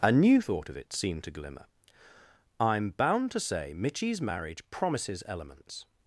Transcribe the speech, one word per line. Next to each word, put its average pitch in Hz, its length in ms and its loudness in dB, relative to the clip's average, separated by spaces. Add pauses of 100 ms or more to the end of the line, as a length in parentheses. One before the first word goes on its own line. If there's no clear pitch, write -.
A 104 80 6
new 220 300 8
thought 90 320 -2
of 67 80 -10
it - 160 -12
seemed 85 300 -2
to 80 80 -12
glimmer. 73 340 -12 (920)
"I'm 107 320 2
bound 220 400 2
to 220 80 -4
say 76 340 -4
Mitchy's 165 480 -2
marriage 87 480 -4
promises 131 560 -4
elements." 73 640 -12 (180)